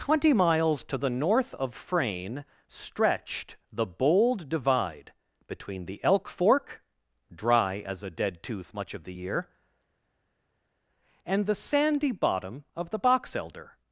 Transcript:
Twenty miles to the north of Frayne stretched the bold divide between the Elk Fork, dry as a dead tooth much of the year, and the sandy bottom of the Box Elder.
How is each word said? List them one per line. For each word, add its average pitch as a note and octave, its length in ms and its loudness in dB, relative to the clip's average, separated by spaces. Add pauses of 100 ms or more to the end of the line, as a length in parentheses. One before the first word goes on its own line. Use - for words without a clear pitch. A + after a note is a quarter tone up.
Twenty D4+ 320 4
miles D#3+ 520 4
to - 120 -4
the B2+ 140 0
north F3+ 420 0
of C3 220 -4
Frayne A#2 680 -4 (240)
stretched - 880 -2 (140)
the A2+ 140 0
bold E3+ 640 2
divide A#2 640 0 (320)
between F#2+ 400 -8
the F#2+ 180 -8
Elk F3+ 240 2
Fork, - 560 0 (480)
dry G2+ 540 2
as F#2+ 160 -6
a G2 80 -8
dead F#2 320 -4
tooth G2+ 320 -8
much G#2 220 -8
of E2+ 80 -10
the F#2 100 -12
year, F#2 380 -6 (1800)
and G3 200 0
the G3+ 100 0
sandy D4 580 0
bottom A2+ 500 -2 (100)
of E3+ 180 -8
the G#3+ 80 -4
Box B3+ 360 0
Elder. E2 400 -8 (160)